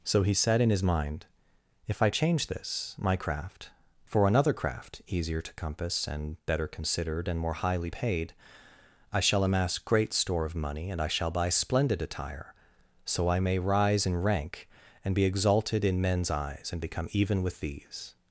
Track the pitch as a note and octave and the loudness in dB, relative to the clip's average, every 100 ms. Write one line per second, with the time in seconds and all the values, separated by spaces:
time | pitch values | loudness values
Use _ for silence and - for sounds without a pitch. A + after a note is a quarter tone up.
0 | - G2+ G2 G2+ - A2+ A#2+ G2 F#2 E2 | 2 2 2 2 2 4 4 4 2 2
1 | D2 D#2 - _ _ _ _ _ - - | -2 -8 -14 _ _ _ _ _ -8 0
2 | G#2+ - D#3+ E3 - - - - - - | 2 2 2 0 -2 -8 -8 -10 -10 -4
3 | F#2+ F#2 - D2 F2 - - _ _ _ | 0 0 -2 -6 -8 -14 -20 _ _ _
4 | - A2 G2 A#2 C#3+ A#2+ - A#2 - - | -2 4 6 6 2 0 -4 -6 -16 -20
5 | - F2+ D#2+ D#2+ - - D#2+ D2+ F2 - | -4 -4 -2 -4 -6 -8 -8 -4 -4 -4
6 | - D2+ D2+ E2 - D#2+ D2+ - D2+ - | -4 -4 -6 -6 -2 -2 -2 -6 -6 -4
7 | D#2+ D#2+ F2+ E2 E2 D#2+ F#2 F2+ E2+ - | -2 -4 -2 -2 -2 -2 0 0 -2 -4
8 | A#2+ F2 E2 - - - - - - _ | -2 -2 -4 -10 -20 -20 -20 -20 -20 _
9 | _ G2+ - G2+ F#2+ F#2+ F2+ - - A2 | _ 0 2 2 4 2 0 -4 0 2
10 | A2 - - E2+ D#2+ E2 D2 D2+ F2+ F#2 | 2 -2 -2 -2 -2 -4 -4 -6 -6 -4
11 | D#2 - E2+ F2 F2 - - B2+ C#3 F2+ | -2 0 -2 0 0 0 2 2 2 0
12 | D2+ - C#2 C#2+ - - _ _ _ _ | -4 -6 -8 -10 -14 -20 _ _ _ _
13 | - - F2 F2+ F#2 F#2 F#2 G2 G#2 G#2 | -6 0 2 4 2 2 2 2 4 2
14 | F#2+ F2 G2 F#2+ D2+ - - - - - | 2 2 2 0 -2 -12 -18 -20 -20 -8
15 | G2 F#2+ F#2+ F#2+ G2+ G#2 - G#2+ G2+ F#2 | -2 2 2 4 4 4 2 0 2 2
16 | F#2 F2+ E2+ D2 C#2+ C#2+ - E2+ D#2+ - | 2 0 0 -2 -4 -8 -8 -6 -6 -6
17 | E2 G2+ G2 G2 F#2 - D#2 C#2+ - - | -2 0 2 2 0 -4 -8 -8 -14 -16
18 | - _ _ | -16 _ _